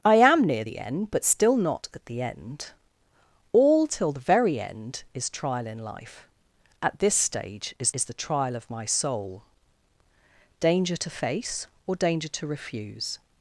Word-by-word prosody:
I 215 +1 +8
am 265 +5 +9
near 110 -4 0
the 110 0 -9
end; 190 - -5
but - - -1
still 235 +5 +6
not 185 -9 -2
at - - -17
the 120 +1 -8
end; 125 +2 -9 0.8
All 310 +3 +7
till 160 - -2
the 140 - -11
very 230 - +4
end 115 +4 -10
is 130 -2 -3
trial 125 -5 -5
in 110 0 -11
life: 105 -2 -14 0.6
At - - -2
this 200 0 +4
stage 105 -2 0
is 125 -2 +3
is 130 -3 0
the 120 - -13
trial 135 -3 -2
of 115 +1 -12
my 115 -1 -9
soul 105 -6 -2 1.2
Danger 175 +1 +2
to 170 - -5
face, 205 +8 -4 0.2
or 185 - -2
danger 165 -3 0
to 155 - -6
refuse? 120 -8 -7
140 Hz, 165 wpm, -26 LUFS, 115-185 Hz, 1.2 s, am